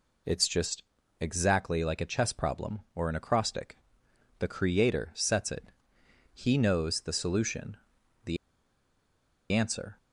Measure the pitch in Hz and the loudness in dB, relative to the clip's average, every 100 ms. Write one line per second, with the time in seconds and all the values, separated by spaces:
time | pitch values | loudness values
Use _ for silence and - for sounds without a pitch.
0 | _ _ - 90 - 87 85 - _ _ | _ _ -4 0 2 2 -2 -6 _ _
1 | _ _ 82 87 90 95 - 82 80 80 | _ _ -6 2 4 4 2 0 0 -2
2 | 82 - 120 - 80 - - 104 - - | -2 -2 -2 0 -2 -2 -6 -8 -10 -4
3 | 82 80 - 117 104 - - - _ _ | -2 -2 0 0 0 -6 -10 -18 _ _
4 | _ _ _ _ 90 - 92 90 120 78 | _ _ _ _ -4 0 2 4 4 2
5 | 53 - - 107 - - - _ _ _ | -4 -4 0 0 -2 -10 -12 _ _ _
6 | _ _ _ - 117 139 107 87 80 - | _ _ _ -4 0 4 4 4 0 -2
7 | - - 90 95 113 - - 107 _ _ | -4 -4 0 2 0 -4 -10 -16 _ _
8 | _ _ - 82 _ _ _ _ _ _ | _ _ -6 -6 _ _ _ _ _ _
9 | _ _ _ _ _ 107 110 - - - | _ _ _ _ _ 0 0 -4 -8 -14
10 | _ | _